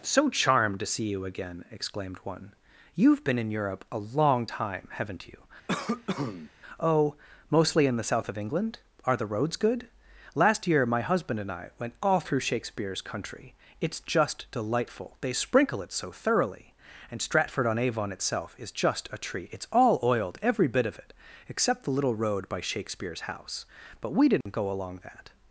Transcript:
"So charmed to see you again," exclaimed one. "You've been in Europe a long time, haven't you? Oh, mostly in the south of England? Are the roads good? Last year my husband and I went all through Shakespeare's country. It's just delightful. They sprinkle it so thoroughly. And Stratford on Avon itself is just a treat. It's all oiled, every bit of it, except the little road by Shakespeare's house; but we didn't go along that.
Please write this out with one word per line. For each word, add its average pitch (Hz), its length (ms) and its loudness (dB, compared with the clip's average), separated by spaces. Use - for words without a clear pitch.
"So 294 260 2
charmed 110 500 2
to 101 80 -4
see 110 220 -2
you 95 160 -4
again," 90 440 -8
exclaimed 95 540 -8
one. 95 320 -12
"You've 277 280 6
been 127 140 2
in 110 140 -2
Europe 101 400 -4
a 120 80 -4
long 123 480 2
time, 104 460 -6
haven't 104 360 -6
you? - 180 -20
Oh, 156 380 2
mostly 156 360 6
in 123 100 2
the 113 80 -2
south 117 240 0
of 107 100 -6
England? 156 400 -4
Are 127 120 2
the 107 100 -2
roads 107 300 0
good? 233 320 0
Last 190 320 4
year 147 180 6
my 117 140 2
husband 127 400 -2
and 101 100 -6
I 90 200 -8
went 120 240 -6
all 190 160 4
through - 180 0
Shakespeare's 107 640 -4
country. - 540 -10
It's 160 180 -4
just - 540 0
delightful. 117 720 -4
They 131 100 -2
sprinkle 143 500 2
it 87 80 -10
so - 220 -6
thoroughly. 156 600 -2
And 117 100 -10
Stratford - 460 0
on 113 140 2
Avon 110 320 -2
itself 92 440 -4
is 113 140 -12
just - 400 -2
a 104 80 -10
treat. - 340 -8
It's - 200 -12
all 233 320 6
oiled, 117 360 2
every 208 280 2
bit 117 180 2
of 104 140 -6
it, - 120 -20
except - 340 0
the - 80 -2
little 135 240 2
road 104 340 0
by 92 120 -4
Shakespeare's - 600 -6
house; - 440 -10
but 117 140 -6
we 277 140 6
didn't 160 220 2
go 101 200 -2
along 92 300 -6
that. - 320 -18